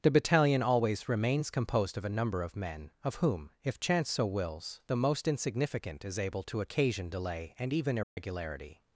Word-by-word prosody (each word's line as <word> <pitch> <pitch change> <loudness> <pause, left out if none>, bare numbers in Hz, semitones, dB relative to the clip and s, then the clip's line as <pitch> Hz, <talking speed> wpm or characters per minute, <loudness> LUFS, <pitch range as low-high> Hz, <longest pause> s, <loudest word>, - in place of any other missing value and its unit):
The 155 - +8
battalion 150 -3 +6
always 115 -4 +3
remains 130 +5 +1
composed 115 -7 0
of 105 - -5
a 105 - -2
number 105 -3 -1
of 85 -1 -6
men, 80 -7 -7
of - - -3
whom, 75 0 0
if 135 - -3
chance 175 -5 +2
so - - +2
wills, 90 -5 -4
the 130 - +1
most 140 +5 +2
insignificant 130 - -1
is 100 0 -6
able 95 -2 -2
to 110 - -4
occasion 105 - +1
delay 85 -2 -6
and 125 +1 -3
even 140 -6 +1
irregularity. 90 -7 -7
110 Hz, 180 wpm, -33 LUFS, 90-135 Hz, -, The